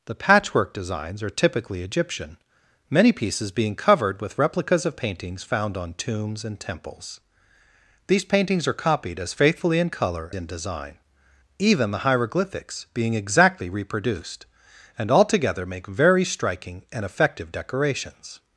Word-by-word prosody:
The - - -9
patchwork 200 +1 +4
designs 95 0 -8
are 105 - -4
typically 105 - -1
Egyptian, 170 - -4 0.5
many 195 - +7
pieces 105 - -4
being 105 -1 -2
covered 100 - +3
with 105 +3 -9
replicas 175 +4 +1
of 165 - -2
paintings 95 -1 -7
found 105 -2 -3
on 85 -2 -8
tombs 110 +2 -6
and 105 -3 -9
temples. - - -11 0.9
These 190 +1 +3
paintings 190 -5 +1
are - - -2
copied 135 - -1
as 90 -1 -5
faithfully 165 +3 +3
in 175 0 +1
colour 85 - -4
in 90 -4 -8
design, 85 -2 -9 0.6
even 195 - +3
the 105 - -4
hieroglyphics 135 +9 -1
being 115 -1 -1
exactly 110 - +4
reproduced, 100 +1 -6 0.5
and - - -3
altogether 90 -1 +4
make 90 0 -10
very 180 - +4
striking 100 - -5
and - - -6
effective 80 0 -1
decorations. 135 0 -4
110 Hz, 140 wpm, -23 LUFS, -, 0.9 s, many